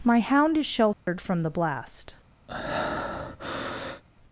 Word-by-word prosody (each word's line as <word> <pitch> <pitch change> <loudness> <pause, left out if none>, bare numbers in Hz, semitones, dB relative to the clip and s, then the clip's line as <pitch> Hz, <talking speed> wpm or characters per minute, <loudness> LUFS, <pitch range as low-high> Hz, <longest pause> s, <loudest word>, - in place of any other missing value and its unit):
My 235 -1 +7
hound 290 +7 +5
is 300 - +2
sheltered 210 -7 +2
from 185 -4 -1
the 160 - -1
blast. 160 -3 -3
210 Hz, 95 wpm, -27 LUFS, 170-265 Hz, -, My